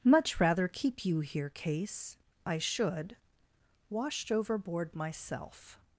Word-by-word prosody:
Much 305 +5 +8
rather 175 +1 +6
keep 255 +5 -2
you 170 -4 +3
here... 145 -1 -3
case... 160 +7 -4 0.3
I 170 -3 0
should... 185 +3 0 0.7
washed 235 +3 -2
overboard 190 -7 -1
myself. 155 0 -7
180 Hz, 110 wpm, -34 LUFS, 160-220 Hz, 0.7 s, Much